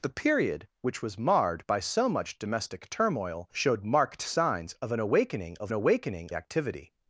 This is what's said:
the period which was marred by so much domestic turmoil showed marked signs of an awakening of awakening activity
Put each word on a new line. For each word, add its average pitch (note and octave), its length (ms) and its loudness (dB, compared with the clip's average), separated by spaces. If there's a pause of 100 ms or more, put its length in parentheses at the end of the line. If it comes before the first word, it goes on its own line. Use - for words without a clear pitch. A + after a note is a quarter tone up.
the C#3 60 -2
period C3 580 0 (140)
which - 220 -2
was G#2+ 160 -6
marred A2+ 480 2
by G#2 120 2
so A#3+ 300 0
much A2+ 300 -4
domestic G#2+ 500 -4
turmoil F#2+ 640 -2
showed A2+ 300 2
marked B2+ 380 2
signs A2+ 600 0
of A#2 100 -4
an A#2 80 0
awakening A2 600 0
of G#2 140 -4
awakening G#2+ 600 0
activity F2 600 -4 (160)